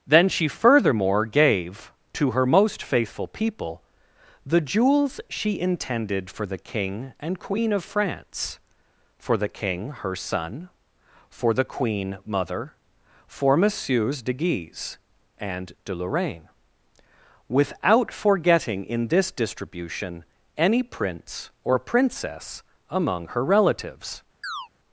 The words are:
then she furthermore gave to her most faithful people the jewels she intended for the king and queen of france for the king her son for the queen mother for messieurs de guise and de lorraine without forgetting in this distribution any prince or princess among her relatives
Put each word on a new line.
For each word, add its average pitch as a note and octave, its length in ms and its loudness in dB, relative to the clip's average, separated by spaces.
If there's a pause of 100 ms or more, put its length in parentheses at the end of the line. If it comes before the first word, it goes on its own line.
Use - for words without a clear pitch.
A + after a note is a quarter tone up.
then E3+ 240 6
she E3 180 0
furthermore A#2+ 760 4
gave G#2 640 2 (220)
to C3+ 180 2
her B2+ 140 2
most F#3+ 360 2
faithful A2+ 460 -2
people F#2 560 -6 (600)
the E3 160 4
jewels C4 580 2 (100)
she - 300 -2
intended A2+ 680 -2
for - 180 -6
the G2 100 -6
king G#2 640 -6
and E3+ 200 -4
queen A3 340 -2
of G3 100 -2
france - 760 -6 (580)
for A#2 200 0
the G2+ 120 -2
king G2 420 -4
her G2 240 -6
son G2+ 540 -6 (600)
for A#2 240 0
the B2+ 120 2
queen G2+ 600 -4
mother G2+ 500 -4 (520)
for C#3 300 2
messieurs C#3 640 0
de B2+ 100 -2
guise B2+ 640 -6 (400)
and F#2 360 -6 (120)
de G2+ 80 -4
lorraine F2+ 560 -4 (1000)
without D#3+ 640 2
forgetting E3+ 720 2
in A#2 240 -2
this F3+ 220 2
distribution F2 920 -6 (340)
any G#3 240 2
prince - 680 -6 (120)
or B2+ 140 2
princess - 880 -2 (260)
among F#2 400 -2
her A#2+ 140 -2
relatives D3+ 800 0 (680)